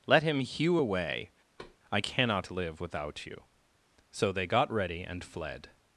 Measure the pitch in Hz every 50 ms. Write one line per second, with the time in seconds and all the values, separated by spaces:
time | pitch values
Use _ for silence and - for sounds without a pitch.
0 | _ - 127 151 151 156 151 135 127 - - - 147 170 180 165 143 107 95 90
1 | 87 76 65 58 - - _ _ _ _ _ - - - - _ _ - - 104
2 | - - - - 127 117 104 95 87 - 90 92 90 82 78 - 87 82 - 80
3 | 73 73 - - - - - - - _ _ _ _ _ _ _ _ _ _ _
4 | _ _ - - 117 101 92 98 92 87 110 117 147 - 117 110 95 87 85 82
5 | 92 - 90 90 - - - 87 80 73 65 67 - - - _ _ _ _